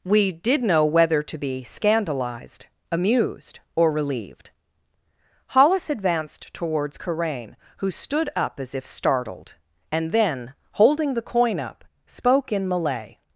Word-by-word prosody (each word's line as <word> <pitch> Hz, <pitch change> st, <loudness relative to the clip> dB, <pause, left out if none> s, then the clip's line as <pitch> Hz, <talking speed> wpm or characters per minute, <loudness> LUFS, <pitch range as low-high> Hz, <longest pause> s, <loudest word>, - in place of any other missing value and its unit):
We 200 Hz, 0 st, +3 dB
did 240 Hz, -, +1 dB
know 165 Hz, -9 st, +4 dB
whether 160 Hz, -1 st, +4 dB
to 155 Hz, -, -6 dB
be 130 Hz, -2 st, -5 dB
scandalized, 145 Hz, -, 0 dB, 0.2 s
amused, 200 Hz, +8 st, 0 dB, 0.2 s
or 165 Hz, -1 st, +4 dB
relieved. 140 Hz, -9 st, -5 dB, 1.0 s
Hollis 305 Hz, +7 st, +5 dB
advanced 175 Hz, -, -2 dB
towards 155 Hz, -4 st, -3 dB
Karain, 160 Hz, -, -4 dB, 0.2 s
who 195 Hz, -, -2 dB
stood 295 Hz, -, -1 dB
up -, -, -2 dB
as 135 Hz, 0 st, -5 dB
if 130 Hz, -, -5 dB
startled, 125 Hz, -4 st, -1 dB, 0.3 s
and 160 Hz, +1 st, -2 dB
then, 145 Hz, -, +1 dB, 0.2 s
holding 285 Hz, +5 st, +4 dB
the 235 Hz, -, -2 dB
coin 240 Hz, 0 st, +1 dB
up, -, -, -8 dB, 0.2 s
spoke 260 Hz, -1 st, +1 dB
in 195 Hz, -2 st, -1 dB
Malay. 145 Hz, -, -3 dB
170 Hz, 130 wpm, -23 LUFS, 145-225 Hz, 1.0 s, Hollis